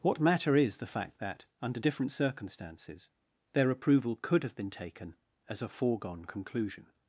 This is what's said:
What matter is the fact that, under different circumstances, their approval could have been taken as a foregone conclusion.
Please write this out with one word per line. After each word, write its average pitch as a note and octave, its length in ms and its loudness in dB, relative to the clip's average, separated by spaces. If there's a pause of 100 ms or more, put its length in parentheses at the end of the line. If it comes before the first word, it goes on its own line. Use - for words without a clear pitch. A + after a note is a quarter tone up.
What - 180 2
matter D#3+ 360 4
is C#3 220 4
the A2+ 100 -10
fact F#2+ 320 -6
that, - 260 -6 (160)
under A#2+ 180 -4
different C3+ 360 0
circumstances, F#2 960 -6 (420)
their C3+ 180 4
approval B2+ 520 4
could E3 220 2
have B2+ 120 -6
been G2+ 140 -6
taken F2+ 460 -10 (340)
as - 120 -6
a A2+ 60 -4
foregone G#2 560 -2
conclusion. G2+ 600 -6 (240)